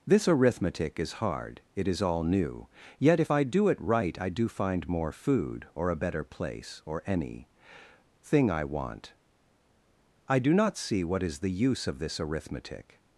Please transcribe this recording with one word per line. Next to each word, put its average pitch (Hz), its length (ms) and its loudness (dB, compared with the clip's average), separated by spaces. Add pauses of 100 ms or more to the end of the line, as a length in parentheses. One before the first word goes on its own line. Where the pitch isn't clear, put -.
This 208 200 6
arithmetic 113 720 2
is 82 140 -2
hard: 62 480 -4 (140)
it 95 120 -2
is 87 140 0
all 85 220 2
new. 80 440 0 (300)
Yet 160 220 4
if 156 140 2
I 147 120 4
do 180 260 2
it 143 120 0
right 104 400 0
I 92 80 -2
do 110 200 0
find 92 380 -2
more 80 240 -2
food 69 640 -2
or 87 160 -2
a 85 60 -2
better 82 260 -4
place 64 600 -10
or 78 200 -6
any 64 440 -4 (720)
thing 139 280 4
I 78 140 0
want. 65 500 -8 (1120)
I 135 100 4
do 131 140 2
not 208 240 4
see 98 260 -2
what 87 200 0
is 78 160 -4
the 98 120 -2
use 110 360 0
of 71 120 -6
this 78 220 -6
arithmetic. - 800 -8 (160)